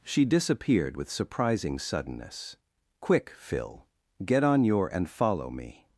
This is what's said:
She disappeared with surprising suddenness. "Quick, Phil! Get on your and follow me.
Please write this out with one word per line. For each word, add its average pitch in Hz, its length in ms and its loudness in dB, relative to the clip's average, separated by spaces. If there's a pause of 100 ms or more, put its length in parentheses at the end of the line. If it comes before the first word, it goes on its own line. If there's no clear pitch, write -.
She - 220 2
disappeared 117 720 2
with 71 160 -8
surprising 104 640 -2
suddenness. 65 760 -8 (460)
"Quick, - 300 2
Phil! - 560 -8 (380)
Get 127 180 4
on 143 200 4
your 104 260 4
and 90 200 -2
follow 85 420 -2
me. 62 360 -14 (100)